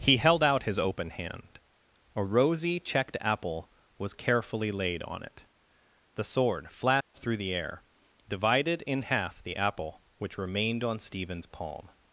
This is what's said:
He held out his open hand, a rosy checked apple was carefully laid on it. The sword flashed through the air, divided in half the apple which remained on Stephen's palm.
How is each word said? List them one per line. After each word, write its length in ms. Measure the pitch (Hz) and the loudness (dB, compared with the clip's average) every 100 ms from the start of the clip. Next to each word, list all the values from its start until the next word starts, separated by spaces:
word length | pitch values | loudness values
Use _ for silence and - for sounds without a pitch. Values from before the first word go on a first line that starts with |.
He 160 | - 127 | 6 6
held 240 | 160 170 | 6 6
out 220 | 151 139 | 4 4
his 160 | - 95 | 2 2
open 320 | 95 95 82 | 0 0 -6
hand, 480 | - 85 - - - _ _ _ _ _ | -6 -8 -10 -14 -20 _ _ _ _ _
a 80 | - | -4
rosy 560 | 98 113 143 165 170 175 | 2 4 4 2 -2 -2
checked 380 | - 139 131 - | 0 -2 0 -2
apple 480 | 107 107 90 82 - _ _ _ | 0 0 -2 -6 -8 _ _ _
was 160 | 98 | -8
carefully 560 | - - 120 - 113 107 | -2 2 2 0 -4 -2
laid 320 | 98 92 87 | -2 -2 -2
on 180 | - 85 | -6 -10
it. 240 | - - - _ _ _ _ _ _ | -12 -16 -20 _ _ _ _ _ _
The 80 | - | -6
sword 480 | 107 135 123 85 78 | -2 2 2 2 -6
flashed 480 | - 127 135 - - | -2 2 2 0 -8
through 180 | 120 110 | -4 -2
the 160 | 95 | -2
air, 300 | 90 76 - _ _ _ _ - | -2 -4 -10 _ _ _ _ -8
divided 520 | 98 107 127 151 170 | 0 4 4 2 -4
in 200 | - 135 | -2 -4
half 400 | 117 123 90 - | 0 -2 -2 -8
the 140 | - 87 | -8 -2
apple 440 | 101 - 80 - _ _ | -2 -2 -10 -10 _ _
which 200 | 98 - | -6 -4
remained 460 | 92 98 110 117 | -2 0 0 0
on 160 | 120 110 | -2 -4
Stephen's 460 | - 95 92 87 - | -6 -6 -6 -8 -10
palm. 420 | - 82 71 - _ _ | -10 -10 -10 -14 _ _